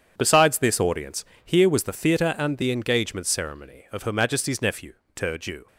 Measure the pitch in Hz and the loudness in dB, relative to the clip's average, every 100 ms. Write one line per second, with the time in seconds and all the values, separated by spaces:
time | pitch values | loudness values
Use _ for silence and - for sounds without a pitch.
0 | _ - 123 156 160 - 123 - 90 82 | _ -4 4 6 6 4 0 2 0 0
1 | 69 - - - - 170 185 139 - - | -6 -12 -14 -20 0 4 4 4 -2 -2
2 | 160 165 165 156 147 139 127 123 113 120 | 0 2 0 0 -4 0 -2 -2 0 0
3 | 107 95 87 - 78 73 71 87 - 104 | 0 -4 -4 -4 -4 -10 -16 -20 -12 -8
4 | 113 107 117 139 - 127 107 - 69 - | -4 0 0 0 -2 -2 -2 -4 -16 -20
5 | _ - 92 80 - 73 60 | _ -6 -6 -6 -8 -12 -16